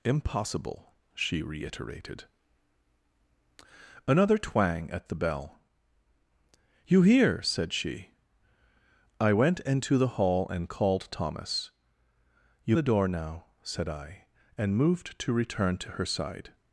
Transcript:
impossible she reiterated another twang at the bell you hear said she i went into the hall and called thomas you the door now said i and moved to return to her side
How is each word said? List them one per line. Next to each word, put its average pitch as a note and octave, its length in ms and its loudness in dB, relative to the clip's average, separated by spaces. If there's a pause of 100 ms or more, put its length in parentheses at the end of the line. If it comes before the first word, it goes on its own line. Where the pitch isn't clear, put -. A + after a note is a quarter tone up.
impossible - 880 -4 (220)
she - 300 -4
reiterated D2+ 800 -10 (1800)
another G3+ 320 4
twang E2+ 500 0
at - 200 -10
the D#2+ 120 -4
bell D2 380 -4 (1300)
you F#3 160 6
hear G3+ 400 6
said - 320 -2
she F2+ 380 -8 (1080)
i G#2+ 140 4
went D3 260 4
into C3+ 380 0
the B2+ 180 2
hall F#2 320 2
and F2 220 -6
called F#2+ 420 -2
thomas - 600 -6 (920)
you A2+ 140 4
the D3 140 2
door G2 200 4
now D#2+ 380 -6 (160)
said - 260 -6
i D2+ 380 -12 (320)
and G2+ 180 0
moved E3 440 0
to B2+ 120 -2
return G#2+ 460 0
to - 140 -12
her F#2 140 -4
side - 460 -8 (200)